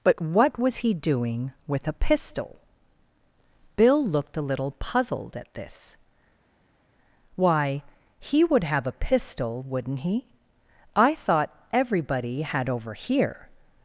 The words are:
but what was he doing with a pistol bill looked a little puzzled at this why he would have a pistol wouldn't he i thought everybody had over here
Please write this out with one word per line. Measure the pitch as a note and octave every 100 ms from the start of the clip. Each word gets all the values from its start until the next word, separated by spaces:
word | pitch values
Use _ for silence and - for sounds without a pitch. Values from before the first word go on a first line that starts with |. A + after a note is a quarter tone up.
but | F#3+ -
what | D#3 F3+ C#4 -
was | B3+ -
he | A#3
doing | F3+ E3 C3 A#2 A#2 C3 _ -
with | C#3 -
a |
pistol | - - D4+ - - G#2+ - _ _ _ _ _ _ _ _ _ _ _
bill | - A#3 D4
looked | B3+ D3 - -
a |
little | C#3+ C3+ C#3
puzzled | - - A#3+ B3 G#2+ A2
at | A#2 -
this | - F#2+ - - - _ _ _ _ _ _ _ _ _ _ _ _ _ -
why | F3+ D#3 C#3+ C#3+ - _ _ _
he | - D4
would | E4 C4+
have | D#3 D3 B2+
a | -
pistol | - B3+ - - A#2+ A#2+
wouldn't | C3+ B2+ B2 C3+
he | D#3+ A3 - _ _ _ _ _ _ -
i | B3
thought | D#4 - D#3+ D3 _ _
everybody | A#3+ B3 G3 C#3+ C3 A#2+ B2+
had | D3+ C#3+ B2+
over | A#2+ A2+
here | G#2+ - C4+ D#3 - - - _ _